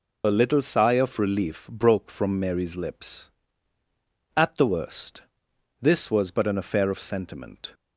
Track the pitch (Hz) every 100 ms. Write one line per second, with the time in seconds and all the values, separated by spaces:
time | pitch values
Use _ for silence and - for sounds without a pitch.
0 | _ _ 107 104 123 147 - 113 113 123
1 | 131 - 98 98 85 - - 113 117 107
2 | - - 98 98 95 90 90 87 82 -
3 | - - - _ _ _ _ _ _ _
4 | _ _ _ - 165 - 127 85 - -
5 | - - _ _ _ _ _ _ 135 170
6 | - 107 92 - 104 101 - 104 98 95
7 | - 95 90 73 60 50 - _ _